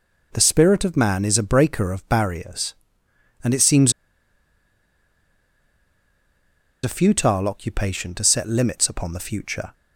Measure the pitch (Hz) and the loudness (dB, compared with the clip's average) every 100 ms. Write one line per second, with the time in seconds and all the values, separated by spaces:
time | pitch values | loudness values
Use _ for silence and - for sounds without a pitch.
0 | _ _ _ - - - 170 202 190 156 | _ _ _ -2 2 4 4 4 0 0
1 | 110 95 104 104 101 127 156 - 92 95 | 0 0 0 -2 2 2 2 0 -4 -4
2 | _ 117 104 85 - - - _ _ _ | _ -2 0 -6 -12 -10 -10 _ _ _
3 | _ _ _ _ 120 131 - 143 131 - | _ _ _ _ -2 0 4 6 4 2
4 | _ _ _ _ _ _ _ _ _ _ | _ _ _ _ _ _ _ _ _ _
5 | _ _ _ _ _ _ _ _ _ _ | _ _ _ _ _ _ _ _ _ _
6 | _ _ _ _ _ _ _ _ 117 - | _ _ _ _ _ _ _ _ -8 0
7 | 185 214 123 98 101 - - - 101 92 | 2 4 2 0 -2 -6 -6 -2 -2 -4
8 | 90 85 104 120 104 117 120 - - - | -10 -2 0 0 -2 0 0 -2 -6 -4
9 | 85 85 - 104 - - - _ _ | -8 -8 -8 -8 -8 -10 -10 _ _